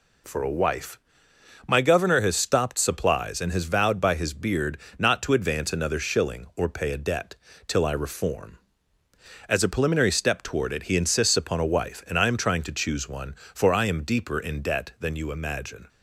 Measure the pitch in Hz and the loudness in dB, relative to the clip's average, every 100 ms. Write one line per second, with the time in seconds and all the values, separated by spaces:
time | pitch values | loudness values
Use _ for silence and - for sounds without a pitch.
0 | _ _ - - 67 76 90 65 - - | _ _ -8 -4 -2 2 0 0 -10 -18
1 | _ _ _ _ - - - 127 131 175 | _ _ _ _ -20 -18 2 4 6 6
2 | 185 151 104 - - 127 123 - - 82 | 6 4 4 0 2 2 2 0 -2 2
3 | 92 71 55 - 87 92 82 101 107 104 | 2 2 -2 -4 -2 -2 0 2 2 2
4 | 95 82 80 73 110 87 73 73 - - | 2 2 -4 -4 -2 0 -2 -6 -16 0
5 | 110 123 - 135 85 78 76 82 78 76 | 2 2 2 2 2 -2 -2 -2 -2 -2
6 | - 117 78 60 64 - 85 - 76 71 | 0 0 0 -4 -12 -4 -4 -2 -4 -2
7 | 76 80 - - - - - 95 78 73 | -2 -4 -6 -18 -20 -20 -2 0 2 0
8 | 71 - 92 60 50 - _ _ _ _ | -4 -4 -4 -4 -12 -20 _ _ _ _
9 | _ _ - - - 104 101 123 143 165 | _ _ -20 -20 -2 0 2 2 2 4
10 | 113 - 123 - - 78 65 73 - 92 | 2 2 0 -2 -4 -4 -2 -4 0 0
11 | 85 - 113 - - 85 80 82 60 - | 2 2 2 2 0 -2 2 0 -2 -12
12 | - 87 107 120 107 87 - - - 73 | -4 0 0 0 0 0 -2 -4 -2 -2
13 | - 67 67 67 - - 98 95 113 80 | -4 -8 -10 -12 -18 2 4 4 2 -2
14 | 76 120 - 73 - 76 73 71 - - | 0 -2 -2 -6 -4 -4 -2 -4 -6 -8
15 | 82 78 76 73 76 71 - - - _ | -6 -4 -6 -6 -6 -6 -8 -14 -20 _